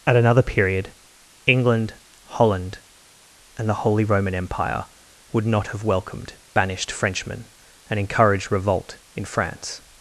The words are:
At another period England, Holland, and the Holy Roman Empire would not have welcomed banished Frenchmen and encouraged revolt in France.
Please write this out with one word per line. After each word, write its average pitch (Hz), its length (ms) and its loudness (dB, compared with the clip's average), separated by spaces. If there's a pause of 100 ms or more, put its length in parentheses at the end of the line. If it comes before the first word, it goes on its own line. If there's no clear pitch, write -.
At 131 80 4
another 120 260 6
period 95 500 0 (540)
England, 120 480 2 (300)
Holland, 95 560 0 (760)
and 110 120 -2
the 104 40 2
Holy 107 300 2
Roman 98 300 0
Empire 90 520 -4 (460)
would 110 140 0
not 107 220 0
have 104 160 -10
welcomed - 500 -4 (200)
banished 95 380 0
Frenchmen - 560 -6 (420)
and 104 100 -2
encouraged 101 520 2
revolt 95 460 -2 (180)
in 101 100 -8
France. - 560 -6 (200)